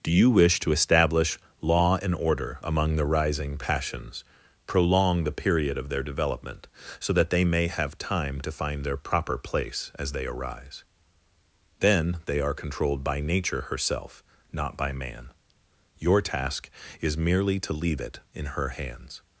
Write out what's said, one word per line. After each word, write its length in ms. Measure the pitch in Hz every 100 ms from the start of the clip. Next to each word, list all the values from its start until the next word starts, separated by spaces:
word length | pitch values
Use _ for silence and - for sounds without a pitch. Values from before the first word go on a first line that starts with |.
Do 60 | -
you 220 | 85 120
wish 280 | 110 87 -
to 100 | -
establish 680 | 76 - 82 80 80 78 - _ _
law 380 | - 85 87 92
and 140 | 95
order 420 | 87 80 69 60 62
among 320 | 76 78 78
the 100 | 78
rising 540 | 73 78 78 76 71 69
passions, 640 | - 71 - 62 55 - - _ _ _
prolong 600 | - 92 87 92 95 87
the 60 | 78
period 460 | - 101 85 71 65
of 120 | 69
their 120 | 69
development, 680 | 69 69 73 64 67 57 - - - -
so 140 | -
that 160 | 87 82
they 160 | 87
may 220 | 90 82 85
have 320 | - 76 -
time 420 | - 92 73 69
to 100 | 73
find 320 | 71 73 73
their 140 | 69 69
proper 400 | - 85 - 62
place 540 | - 78 60 - - -
as 120 | 69
they 140 | 69
arise. 580 | 65 62 65 57 65 - _ _ _ _ _ _ _ _ _ _
Then 360 | 101 98 82 85
they 160 | - 73
are 140 | 71
controlled 480 | 69 73 - 73 69
by 180 | 71 71
nature 400 | 73 92 90 65 65
herself, 540 | 67 - 60 - - _ _ _
not 240 | 78 73
by 160 | - 71
man; 380 | 67 64 57 60 _ _ _ _ _ _ _
your 200 | 82 101
task 520 | - 67 67 - - - - -
is 160 | 78
merely 440 | 76 82 92 98 95
to 140 | -
leave 280 | 78 85 71
it 200 | 57 - _
in 140 | - 71 76
her 120 | 65
hands. 520 | 60 65 60 - - _ _